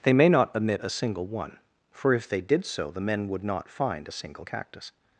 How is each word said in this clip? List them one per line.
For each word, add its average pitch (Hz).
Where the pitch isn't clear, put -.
They 131
may 143
not 147
omit 110
a 95
single 92
one, 101
for 135
if 113
they 98
did 147
so 76
the 92
men 104
would 95
not 101
find 85
a 78
single -
cactus. -